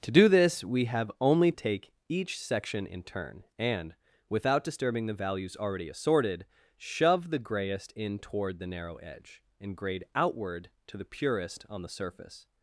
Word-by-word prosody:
To - - -7
do 190 +7 +12
this, 175 -3 +6
we 125 0 +1
have 115 -3 -2
only 165 +6 +7
take 105 - -4 0.2
each 185 +2 -2
section 100 -3 -3
in 90 -1 -12
turn, - - -10
and, 110 -9 -2 0.3
without 135 +7 +2
disturbing 125 -8 -2
the 110 - -3
values 95 -1 -5
already 95 -5 -4
assorted, 140 - +2 0.3
shove 170 +1 +3
the 150 - 0
grayest 100 -3 -4
in 105 -2 -5
toward 100 -3 -5
the 90 - -9
narrow 85 -2 -8
edge, - - -17 0.2
and 100 -2 -10
grade 95 -1 -5
outward 85 0 -1 0.2
to - - -12
the - - -10
purest - - -3
on 100 -3 -9
the 85 - -10
surface. - - -10
105 Hz, 165 wpm, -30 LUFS, 95-140 Hz, 0.3 s, do